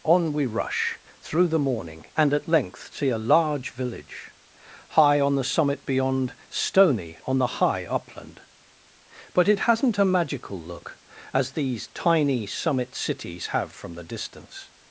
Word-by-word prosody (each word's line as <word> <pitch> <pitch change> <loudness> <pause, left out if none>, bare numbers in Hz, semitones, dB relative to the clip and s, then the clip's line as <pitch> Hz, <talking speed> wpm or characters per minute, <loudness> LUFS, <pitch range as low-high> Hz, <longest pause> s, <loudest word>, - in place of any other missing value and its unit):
On 165 -1 +3
we 145 -2 0
rush, 115 -1 -2 0.2
through 175 +3 +2
the 160 -1 +1
morning 95 - -4
and 150 -2 +4
at 145 - 0
length 155 - 0
see 140 - 0
a 115 -3 -1
large 145 +3 +2
village, 125 -1 -8 0.6
high 145 -2 +5
on 140 0 +2
the 135 - 0
summit 140 +2 0
beyond, 130 -1 0 0.2
stony 115 - +2
on 130 0 0
the 125 -2 -1
high - - +2
upland. - - -7 0.9
But 180 +1 +4
it 210 -1 +4
hasn't 230 -1 +2
a 200 - +6
magical 165 - -1
look, 85 +1 -12 0.3
as - - +1
these 130 -7 -3
tiny 145 - +1
summit 130 +1 -2
cities 85 0 -4
have - - -2
from 85 - -11
the 85 +1 -10
distance. 85 - -10
140 Hz, 155 wpm, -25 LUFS, 120-160 Hz, 0.9 s, a